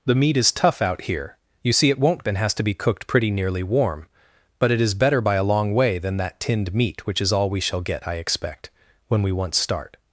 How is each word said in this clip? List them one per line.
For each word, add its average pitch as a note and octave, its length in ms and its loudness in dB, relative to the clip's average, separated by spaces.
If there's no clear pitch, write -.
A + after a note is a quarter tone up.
"The B2 100 4
meat C#3+ 200 2
is B2 160 2
tough - 300 2
out F#2 200 0
here. C#2+ 360 -6
You A#2+ 120 2
see, C#3 160 4
it C#3 100 0
won't D3+ 280 0
and G2 100 0
has G#2+ 180 0
to A2 80 -4
be G#2 100 0
cooked - 340 -2
pretty A2+ 240 2
nearly F#2 320 -2
warm, F#2 440 -2
but A#2+ 100 4
it A#2 100 2
is A2 140 2
better C3 260 2
by G#2 160 0
a G2 80 2
long G#2 300 0
way A2+ 240 2
than F#2+ 200 -4
that F#2 220 -4
tinned G#2 340 -2
meat A2+ 340 -2
which G2+ 120 -4
is G2 120 0
all G2+ 180 2
we G2 100 -2
shall F2+ 220 -4
get, F2 260 -6
I E2+ 80 -4
expect, - 540 -8
when G#2+ 140 2
we F#2+ 100 2
once F2+ 260 -2
start." - 400 -6